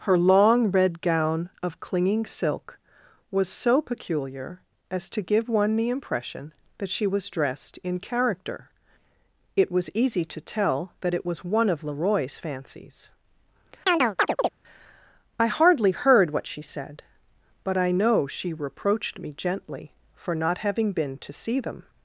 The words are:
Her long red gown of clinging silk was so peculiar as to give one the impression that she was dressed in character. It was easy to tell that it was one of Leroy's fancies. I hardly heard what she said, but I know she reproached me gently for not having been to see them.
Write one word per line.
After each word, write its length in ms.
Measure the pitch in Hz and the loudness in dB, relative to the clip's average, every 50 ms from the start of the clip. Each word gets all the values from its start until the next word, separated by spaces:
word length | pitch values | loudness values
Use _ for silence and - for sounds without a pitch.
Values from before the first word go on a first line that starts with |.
| - | 4
Her 120 | - 185 | 4 4
long 540 | 175 175 185 190 196 202 220 233 247 240 202 | 6 6 6 6 8 8 6 6 4 2 2
red 300 | 175 190 185 185 165 165 | 4 2 2 2 0 -2
gown 500 | - 175 165 165 156 156 160 160 175 180 _ _ | -2 0 2 2 2 0 0 -2 -4 -8 _ _
of 200 | - 175 - _ | -6 -6 -6 _
clinging 440 | - - - 180 180 190 208 226 220 | -8 -4 0 2 2 2 2 0 -2
silk 540 | - - - - 151 - - _ - - _ _ _ _ _ - - _ _ _ _ | -4 -4 -2 -2 -2 -2 -2 _ -18 -20 _ _ _ _ _ -20 -20 _ _ _ _
was 200 | - 196 190 - | 0 0 0 0
so 320 | - - - 240 247 294 | -4 -2 2 2 2 2
peculiar 800 | 311 - 240 - - - 165 151 135 135 131 135 131 143 180 185 _ _ _ _ _ _ | 2 -2 -8 -8 -4 -2 -2 -2 -2 -4 -8 -8 -8 -8 -10 -12 _ _ _ _ _ _
as 200 | 185 185 - - | -6 -6 -6 -4
to 100 | - 220 | -6 -6
give 300 | 185 - 208 220 226 247 | -2 2 0 0 2 2
one 260 | 226 208 208 214 220 | 0 2 2 2 2
the 140 | 220 226 240 | 0 0 0
impression 640 | 247 277 - - 143 120 - - - 127 139 156 _ _ _ _ _ | -2 -4 -4 -4 -4 -4 -4 -8 -12 -10 -12 -12 _ _ _ _ _
that 100 | - - | -8 -8
she 180 | 185 - - 214 | -6 -4 -2 -2
was 220 | 190 185 101 190 | 0 0 -2 -4
dressed 480 | - - 175 151 135 127 - - - - - - | -4 -2 -2 -2 -2 -2 -6 -12 -16 -16 -10 -6
in 160 | 180 180 180 | -6 -6 -6
character. 720 | - - 240 240 254 247 185 _ _ - 101 - - _ _ _ _ _ _ _ _ _ _ _ _ _ _ _ _ _ _ | -6 -4 -2 0 0 0 -2 _ _ -10 -10 -10 -12 _ _ _ _ _ _ _ _ _ _ _ _ _ _ _ _ _ _
It 120 | - 175 - | 0 0 2
was 200 | 180 180 180 - _ | 2 -2 -2 0 _
easy 300 | 214 247 254 - 180 165 | 0 0 0 0 -2 -4
to 160 | _ - 156 | _ -8 -12
tell 540 | - - - 226 202 170 131 139 175 185 _ _ | -12 -8 -4 0 0 0 0 0 -4 -8 _ _
that 160 | - 180 170 | -4 -2 -2
it 100 | 170 - | -2 -2
was 180 | 175 170 - - | -4 -6 -6 -4
one 240 | 175 196 220 226 | -2 0 2 2
of 160 | 214 170 147 156 | 2 0 0 -2
Leroy's 540 | 147 143 143 160 196 214 175 135 131 - | -8 -4 -2 0 0 2 0 0 -4 -6
fancies. 760 | - - 160 139 131 131 - - - - - - - - - _ _ _ _ _ _ _ _ _ _ _ _ - _ - 381 349 330 269 226 190 - - - 571 - - - _ _ _ - - - - - - - _ _ _ _ _ _ _ - | -8 -8 -6 -8 -8 -10 -14 -16 -18 -18 -18 -20 -20 -20 -20 _ _ _ _ _ _ _ _ _ _ _ _ -20 _ 0 0 2 4 2 0 2 0 -2 -2 0 -2 -2 -2 _ _ _ -20 -20 -20 -20 -20 -20 -20 _ _ _ _ _ _ _ 0
I 60 | 233 | 0
hardly 460 | 226 - - 320 349 349 240 214 196 | 0 4 6 6 6 6 6 4 2
heard 400 | 180 - - 269 254 220 180 151 | 2 2 4 6 8 8 6 4
what 140 | 147 143 - | 2 -4 -4
she 140 | - - 151 | -4 -12 -10
said, 420 | 147 - - 151 135 - 147 - _ _ _ _ _ _ _ _ _ _ _ _ _ | -10 -8 -8 -8 -8 -8 -12 -18 _ _ _ _ _ _ _ _ _ _ _ _ _
but 140 | 190 185 185 | -2 0 2
I 120 | 180 180 | 2 2
know 360 | 180 180 208 233 233 180 143 | 2 4 4 4 4 4 2
she 260 | 135 - - - 175 | 0 -6 -6 -6 -6
reproached 680 | 160 156 147 139 _ - - 202 208 220 - - - - | -4 -4 -6 -8 _ -2 0 0 2 2 -2 -8 -8 -8
me 140 | - 151 | -12 -10
gently 600 | 143 - - 175 185 202 _ - 151 135 160 151 _ _ _ _ _ | -10 -4 -2 -2 -2 -2 _ -10 -12 -12 -12 -16 _ _ _ _ _
for 200 | _ - - 170 | _ -4 -4 -2
not 240 | 160 160 160 180 - | 0 0 0 0 0
having 340 | - 208 196 220 220 208 | -2 -2 0 0 0 0
been 240 | 185 175 151 139 135 135 | 0 0 -2 -2 -4 -10
to 120 | - - | -12 -14
see 260 | 139 - - 226 240 269 | -12 -8 -6 -2 -2 -2
them. 280 | 214 165 - - - _ _ _ | -4 -4 -10 -10 -16 _ _ _